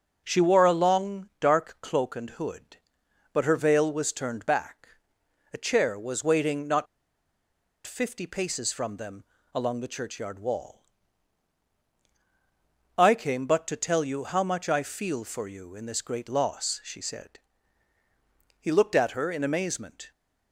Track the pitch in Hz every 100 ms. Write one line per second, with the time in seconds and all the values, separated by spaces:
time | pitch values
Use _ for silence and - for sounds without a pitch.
0 | _ _ - 180 170 190 180 170 180 190
1 | 196 196 190 _ 143 160 160 - - 151
2 | 127 123 117 - 147 85 _ - _ _
3 | _ _ _ 151 139 156 151 151 156 151
4 | 147 - 127 117 123 139 78 _ _ _
5 | _ _ _ _ _ - - 240 135 101
6 | 117 123 156 160 151 143 147 147 - _
7 | _ _ _ _ _ _ _ _ - -
8 | 233 - 170 - 185 - 117 - 117 104
9 | 107 98 _ _ _ 131 120 120 123 -
10 | 113 - 104 98 113 104 - - _ _
11 | _ _ _ _ _ _ _ _ _ _
12 | _ _ _ _ _ _ _ _ _ -
13 | 185 226 147 127 131 160 - 147 - 165
14 | 143 139 127 185 190 180 - 147 139 -
15 | 196 131 110 - 101 98 90 98 113 113
16 | - 120 117 135 120 - - - - -
17 | - - - - _ _ _ _ _ _
18 | _ _ _ _ _ _ 170 165 214 151
19 | 117 127 160 165 143 160 185 - 98 -
20 | - _ _ _ _